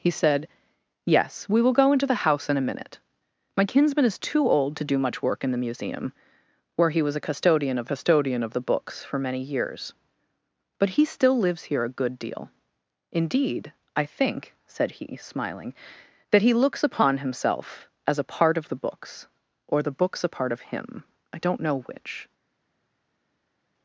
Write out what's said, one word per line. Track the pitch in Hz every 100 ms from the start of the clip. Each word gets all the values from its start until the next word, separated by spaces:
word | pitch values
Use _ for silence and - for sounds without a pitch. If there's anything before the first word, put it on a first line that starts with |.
He | 175
said, | - 156 143 147 _ _ _ _ _
"Yes, | - 147 - - -
we | 220
will | 240
go | 247 269
into | 285 262
the | 226
house | 160 147 -
in | 143
a | 127
minute. | - - - _ _ _ _ _
My | -
kinsman | 196 269 294 277
is | 247 -
too | - 302 285
old | 147 139 151
to |
do | 143 139
much | 131 -
work | 127 104
in | 131
the | 123
Museum, | 120 120 101 - 131 _ _ _ _ _ _
where | - 165
he | 156
was | 147
a | 147 -
custodian | 156 180 160 139 127
of | 117
custodian | 131 - 151 139 123
of | 117
the | 123
books | 123 113 - -
for | - 139
many | 135 131
years; | 135 135 101 - - _ _ _ _ _ _ _ _ _
but | 196 233
he |
still | 302 - 262 262
lives | 185 170 -
here | 135
a | 117 -
good | 127 127
deal; | 117 - 143 _ _ _ _ _ _
indeed | 170 160 254 233 120 151 _ _ -
I | 147
think," | - 269 - - _ _
said | - 110 -
he, | - 135
smiling, | - 139 104 82 98 - - - - _ _
"that | 208
he | 226
looks | 233 277 -
upon | 294 - 143 135
himself | 139 123 123 67 - - - _
as | - 143
a | -
part | - 160 160
of | 151
the | 135
books, | - - - - - _ _ _ -
or | 147
the | 143
books | 135 180 -
a | 160
part | - 127
of | - -
him, | - - - _ _ _
I | 170
don't | 175 180
know | 160 139
which." | 123 - - - - _ _ _ _ _ _ _ _ _ _ _ _ _ _ _